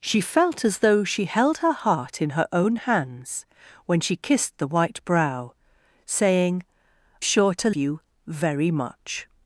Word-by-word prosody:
She 220 - +1
felt 320 - +1
as 210 -4 +1
though 210 -2 +5
she 200 +2 -1
held 250 - +2
her 330 -1 +3
heart 200 - -2
in 155 -2 -1
her 165 +3 0
own 185 +6 +2
hands 150 - -3 0.4
when 175 -1 +2
she 180 +3 0
kissed 275 - 0
the 150 - -3
white 170 +3 -1
brow, 140 -8 -1 0.5
saying: 180 -3 +2 0.6
"sure 200 -3 +3
to 225 +4 0
you 145 +2 -3 0.2
very 160 0 -1
much." 140 -7 -6
180 Hz, 150 wpm, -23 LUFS, 155-215 Hz, 0.6 s, though